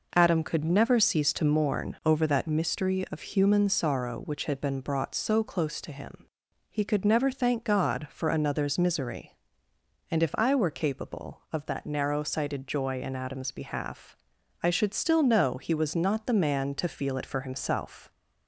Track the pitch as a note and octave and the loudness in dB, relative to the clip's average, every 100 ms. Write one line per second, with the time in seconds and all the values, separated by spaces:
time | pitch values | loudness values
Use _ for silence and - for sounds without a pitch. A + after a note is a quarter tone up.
0 | _ - E3+ E3 D#3 D#3+ D#3 F#3 A3+ A#3+ | _ 4 4 4 2 0 2 2 4 2
1 | - D#3 D3 - D3+ D3+ D3 C3+ E2 - | 2 0 0 0 2 2 2 -2 -4 -2
2 | D#3 D#3 D#3 C#3+ - D#3 E3 - F#3+ F#3+ | 2 2 4 2 2 0 0 -2 0 0
3 | - D3+ - - G3 G3+ G3+ - D#3+ C3+ | -4 -8 -2 2 4 4 4 2 0 0
4 | B2 A#2 A2+ D3 - C#3 C#3+ C3+ C3 C#3 | -2 -4 -6 -4 -2 -2 -2 -2 -2 -2
5 | C3 - - A3 A3 - D#3 - - C#3 | -2 -4 0 0 0 -2 -2 -4 -10 -10
6 | - - - _ _ _ _ - G#3 G3+ | -10 -12 -20 _ _ _ _ -4 0 2
7 | G3+ A3+ C4+ C4 B3 A#3+ - G#3 C#3+ A2+ | 4 4 2 0 0 0 0 2 2 -2
8 | D3 - D#3+ D#3+ D3+ D3 C#3+ - F3 D#3+ | -6 -4 0 2 2 0 -2 0 0 0
9 | B2 F#2 - _ _ _ _ _ _ _ | -6 -8 -12 _ _ _ _ _ _ _
10 | _ D#3+ D#3+ - A#3+ C#4 F3+ - D3+ C3 | _ 0 0 0 0 2 0 0 -4 -2
11 | - - - - _ D#3 - C#3 - D3 | -8 -8 -10 -14 _ -6 -4 -6 -4 -2
12 | C#3+ D3 D3+ - D3 C#3 C3+ D3 C3+ C3 | 0 -2 -2 -4 -2 -4 -4 -2 -2 -4
13 | B2+ C3 C3 C3 B2+ - B2 B2 - - | -4 -4 -4 -6 -8 -10 -8 -6 -6 -10
14 | - _ _ _ _ _ F3 F3 G3+ - | -18 _ _ _ _ _ 0 0 -2 -2
15 | - E4 C4+ A3 C3+ - - D#3 D3+ E3 | 0 2 4 4 2 -2 -2 0 0 0
16 | F#3 G#3+ - A3 D3+ C#3 C#3 C#3 E3+ - | 0 0 0 2 2 0 -2 -2 -4 -2
17 | C#3 C3 - C#3 C3 C3 - B2 - - | -4 -2 -4 -6 -6 -6 -2 -2 -2 -14
18 | - _ _ _ | -20 _ _ _